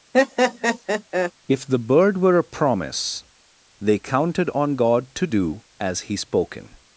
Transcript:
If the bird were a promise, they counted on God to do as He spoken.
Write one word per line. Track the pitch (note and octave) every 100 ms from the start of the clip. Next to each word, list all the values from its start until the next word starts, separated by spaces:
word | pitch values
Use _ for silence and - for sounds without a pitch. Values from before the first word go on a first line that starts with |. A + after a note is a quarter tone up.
| _ B3+ C4+ - B3 A3+ A#3 A#3 - G#3 - F3+ F3 _ -
If | C3+ -
the | B2+
bird | A2+ C#3 G3 F#3+
were | F#3 F3
a |
promise, | D#3 - D3 G#2 D2 - - - _ _ _ _ _ _
they | G#2 G#2
counted | - C3+ E3 E3 E3 C#3
on | C#3+ C3+
God | A#2 A#2+ B2+ -
to |
do | F3 A2 E2+ D2+ _ _
as | F#2+ F2+
He | -
spoken. | G2+ - G#2 E2 A1 G#1+ - _